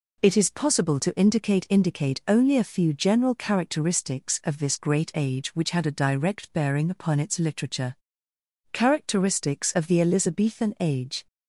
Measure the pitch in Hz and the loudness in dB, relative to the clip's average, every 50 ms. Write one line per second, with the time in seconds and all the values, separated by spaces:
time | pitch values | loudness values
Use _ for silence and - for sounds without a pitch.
0 | _ _ _ _ - 196 - 214 190 - _ - 254 294 - - 180 165 147 135 | _ _ _ _ 2 4 4 4 2 2 _ -2 -2 0 0 0 0 0 0 0
1 | - 180 - - 185 208 208 220 - - 202 185 - _ - 196 185 180 - - | 0 -2 2 4 4 4 4 2 0 2 0 0 0 _ 2 2 2 2 -2 -2
2 | 147 135 135 - _ - 208 233 254 269 285 254 208 - - - 175 160 147 - | -2 -2 -2 -2 _ 2 2 4 4 4 2 2 0 -2 0 0 0 0 0 2
3 | - 190 214 240 254 254 240 - - - 208 190 165 _ - 160 151 170 175 - | 2 2 2 4 2 0 -2 -2 -2 -2 0 0 -2 _ -4 -2 -2 0 -2 -2
4 | - - 131 131 _ - - - - - 143 147 147 143 - - - 151 147 151 | -4 -4 -6 -6 _ -6 -8 -4 -4 -4 -4 -2 -2 -4 -4 -4 -2 0 0 0
5 | 165 - - 160 143 135 131 131 131 - _ 160 165 - - 175 156 151 143 - | -2 -2 -4 -4 -2 -2 -2 -4 -6 -6 _ -4 -4 -2 -2 -2 -2 -2 -2 0
6 | 143 139 139 135 147 185 208 - - _ _ 170 147 139 139 147 151 170 185 _ | 0 0 0 0 0 -2 -4 -4 -12 _ _ -2 0 0 0 0 0 -2 -4 _
7 | - 170 151 143 147 - - - 165 160 - - - 135 - - 131 127 131 _ | -2 0 0 0 0 -2 -2 -2 -2 -2 -2 -4 -8 -8 -6 -6 -6 -6 -8 _
8 | _ _ _ _ _ _ _ _ _ _ _ _ _ _ - - 220 254 294 302 | _ _ _ _ _ _ _ _ _ _ _ _ _ _ -4 0 2 2 2 2
9 | _ - - 196 180 196 - - - 143 143 _ - - - 180 156 165 185 170 | _ -2 -2 0 0 0 -2 -2 -2 -4 -4 _ -6 -2 -2 -2 0 2 2 2
10 | 170 175 190 196 - 185 160 - 208 220 - - 233 208 208 _ 185 160 139 127 | 4 2 2 2 0 0 0 0 -2 -2 0 -2 -4 -4 -2 _ -2 -2 0 -2
11 | 127 135 - - - _ _ _ _ | -4 -8 -10 -12 -14 _ _ _ _